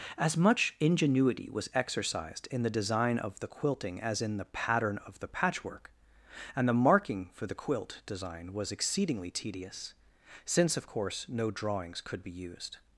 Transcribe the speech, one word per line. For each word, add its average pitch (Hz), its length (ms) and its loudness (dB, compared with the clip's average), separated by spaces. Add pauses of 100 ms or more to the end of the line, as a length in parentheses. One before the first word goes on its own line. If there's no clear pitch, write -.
(180)
As 160 200 2
much 208 420 4
ingenuity 143 680 4
was - 240 -4
exercised 98 760 -2
in 123 120 0
the 113 60 2
design 113 480 2
of - 220 -6
the 101 80 -6
quilting 101 540 -4
as 110 200 -2
in 107 160 -2
the 95 80 -4
pattern 110 600 0
of - 140 -16
the - 80 -6
patchwork, - 640 -2 (640)
and 127 120 4
the 120 60 6
marking 120 600 6
for - 140 -6
the - 80 -6
quilt - 500 -4
design 90 480 -6
was 101 180 -2
exceedingly 104 600 -2
tedious, - 600 -8 (520)
since, 175 320 4
of 139 100 -6
course, - 440 -4
no 117 220 -2
drawings 98 500 -4
could 95 220 -10
be 92 80 -10
used. 90 480 -12 (180)